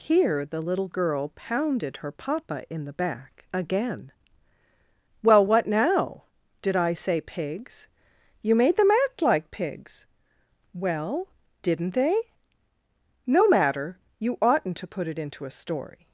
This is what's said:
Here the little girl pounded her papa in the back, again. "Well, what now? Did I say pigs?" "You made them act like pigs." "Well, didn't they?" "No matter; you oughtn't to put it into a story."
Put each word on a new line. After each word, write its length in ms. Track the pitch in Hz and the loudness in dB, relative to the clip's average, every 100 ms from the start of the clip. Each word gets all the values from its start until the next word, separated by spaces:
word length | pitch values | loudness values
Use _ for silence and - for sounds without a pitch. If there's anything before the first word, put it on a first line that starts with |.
Here 440 | - 330 277 147 143 | 2 2 2 0 -4
the 140 | 160 | -6
little 260 | 160 185 190 | -4 -4 -4
girl 420 | 190 170 143 147 | -2 -2 -2 -6
pounded 680 | - - 233 311 262 147 - | -10 -6 -4 -2 -2 -4 -8
her 140 | 147 | -12
papa 540 | - - 311 - 147 - | -10 -6 -6 -4 -10 -8
in 140 | 160 | -10
the 60 | 143 | -8
back, 520 | 143 180 120 135 _ _ | -6 -6 -6 -12 _ _
again. 600 | 185 175 185 247 175 131 _ _ _ _ _ _ _ _ _ _ _ | -8 -2 -2 -2 -6 -12 _ _ _ _ _ _ _ _ _ _ _
"Well, 220 | 220 214 | 6 6
what 240 | 196 226 - | 8 4 2
now? 580 | 214 277 381 - - _ _ _ _ | 0 2 2 -2 -8 _ _ _ _
Did 140 | 196 | -2
I 180 | 185 170 | 0 0
say 280 | 170 - 165 | -2 -2 -2
pigs?" 680 | - - 147 175 254 - - _ _ _ _ _ | -4 -8 -6 -8 -12 -18 -20 _ _ _ _ _
"You 140 | 208 226 | 2 4
made 180 | 254 | 4
them 160 | 381 403 440 | 4 4 4
act 160 | 539 - | 2 0
like 300 | 302 156 - | 2 2 -2
pigs." 540 | - 160 - - - _ _ _ _ _ _ _ | -6 -6 -6 -16 -20 _ _ _ _ _ _ _
"Well, 560 | 180 185 160 160 294 381 _ _ _ | -6 -4 -2 -4 -6 -8 _ _ _
didn't 280 | 180 160 175 | -2 -2 -2
they?" 260 | 254 277 415 - _ _ _ _ _ _ _ _ _ | 0 0 0 -4 _ _ _ _ _ _ _ _ _
"No 220 | - 135 151 | 0 4 6
matter; 500 | 202 147 139 151 185 _ _ | 4 4 0 -8 -12 _ _
you 180 | 226 240 | -6 0
oughtn't 340 | 233 277 185 170 | 2 2 -2 -8
to 80 | - | -8
put 200 | - 165 | -6 -6
it 100 | 156 | -6
into 280 | 147 - | -8 -10
a 60 | 135 | -12
story." 480 | - - 156 - - _ | -12 -6 -6 -6 -16 _